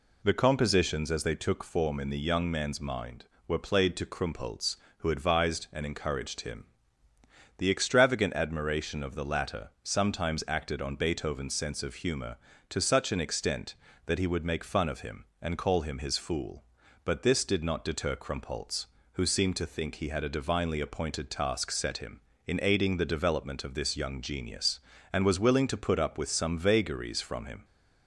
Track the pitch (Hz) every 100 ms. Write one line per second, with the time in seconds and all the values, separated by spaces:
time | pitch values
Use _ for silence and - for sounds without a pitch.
0 | _ _ 101 95 131 135 117 95 85 78
1 | 78 80 82 78 - 92 - 90 78 71
2 | 69 71 78 85 87 80 73 71 71 64
3 | 58 60 - _ - - - 101 92 -
4 | 85 - 87 76 60 50 - - - _
5 | 82 71 82 82 85 80 - 76 73 71
6 | 80 67 - - - 55 - _ _ _
7 | _ _ _ - - - 92 95 - 127
8 | 131 123 95 78 80 78 76 78 - 76
9 | 69 71 71 73 67 - 52 _ - -
10 | 101 95 82 78 - 78 - 71 67 71
11 | 82 85 78 67 67 - 76 73 69 -
12 | 90 73 60 57 - - _ 98 - 131
13 | - 95 76 - - 65 - - - -
14 | - 82 90 87 82 82 - 101 82 65
15 | 60 50 - _ 85 87 101 90 76 69
16 | 73 - - 80 55 50 _ _ - -
17 | - 82 120 131 - 95 82 80 - 78
18 | 76 65 - 69 - 60 - - - _
19 | _ - 90 - 95 90 85 - 76 -
20 | 76 76 73 73 76 87 85 78 71 -
21 | 80 78 69 - 69 64 - - 69 -
22 | 60 50 _ _ - 87 98 101 98 90
23 | 78 80 87 76 65 69 69 69 71 73
24 | 67 67 60 71 58 50 - - - -
25 | - 95 98 90 117 131 135 104 - 85
26 | 78 - 71 - 82 82 95 110 82 65
27 | 60 - - 64 60 52 - _ _ _